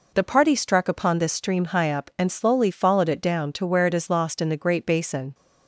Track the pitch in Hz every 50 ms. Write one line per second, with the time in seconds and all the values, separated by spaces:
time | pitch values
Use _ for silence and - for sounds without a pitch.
0 | _ _ _ 196 190 - - 262 294 320 285 - - - 196 185 180 - 170 -
1 | - 180 170 170 165 160 - - - 202 185 180 180 156 - 180 165 151 147 143
2 | - - _ - 180 180 - - - 220 247 262 240 190 - - - 185 196 196
3 | 175 160 147 - - 175 170 165 151 143 - - 190 175 185 180 180 175 170 170
4 | 160 - 180 170 165 156 - - 165 160 156 147 - 180 175 165 - - 165 165
5 | 160 - - 139 131 139 135 _ _ _ _ _ _